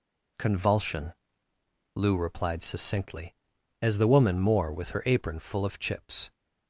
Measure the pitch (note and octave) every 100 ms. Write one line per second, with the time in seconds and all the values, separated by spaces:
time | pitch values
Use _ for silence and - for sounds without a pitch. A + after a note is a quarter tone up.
0 | _ _ _ - A2+ G2 G2+ G#2 - D#2+
1 | E2 - _ _ _ _ _ _ _ -
2 | G2+ F#2 E2 - F2 E2+ - - - G2+
3 | F#2+ E2 E2+ _ _ _ _ _ A2+ G#2
4 | A2 C#3 A2+ F2+ G2 G#2+ D#2+ D#2 F2 -
5 | B2 B2+ F#2+ D#2+ - G2+ G2 - - F#2+
6 | _ - - _ _ _